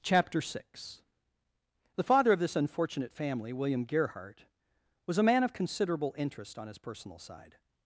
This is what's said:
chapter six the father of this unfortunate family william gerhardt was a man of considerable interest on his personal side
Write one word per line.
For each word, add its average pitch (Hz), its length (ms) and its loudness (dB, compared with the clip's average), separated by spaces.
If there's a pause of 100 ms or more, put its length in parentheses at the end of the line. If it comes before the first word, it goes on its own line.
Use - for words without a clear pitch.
chapter 175 380 4
six - 640 -14 (920)
the 180 80 -2
father 254 280 6
of 190 80 6
this 165 160 -2
unfortunate 147 580 -2
family 127 400 -4
william 131 320 -2
gerhardt 117 600 -4 (600)
was 175 140 0
a 214 40 6
man 247 200 6
of 247 100 -2
considerable 170 640 -2
interest 143 400 -6
on 107 100 -10
his 104 120 -14
personal 101 400 -14
side 80 380 -18 (280)